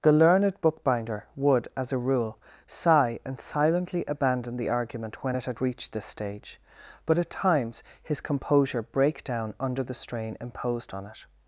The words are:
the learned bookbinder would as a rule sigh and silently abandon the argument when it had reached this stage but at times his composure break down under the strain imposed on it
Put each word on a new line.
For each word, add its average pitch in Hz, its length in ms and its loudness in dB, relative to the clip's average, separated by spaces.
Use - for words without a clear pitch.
the 156 80 6
learned 180 500 6
bookbinder 117 640 0
would 135 320 2
as 127 140 -4
a 135 60 0
rule 123 420 0
sigh 143 580 2
and 131 160 -8
silently 175 680 0
abandon 127 500 -2
the 120 120 -2
argument 113 540 -4
when 127 140 -2
it 123 80 -4
had 123 180 -6
reached 127 300 -2
this 107 140 -6
stage - 560 -8
but 160 140 2
at 170 100 -2
times 139 540 0
his - 200 -2
composure 143 600 2
break - 440 0
down 113 340 -4
under 131 240 -2
the 123 100 -6
strain 113 460 -6
imposed 120 540 -4
on 98 120 -8
it 107 200 -16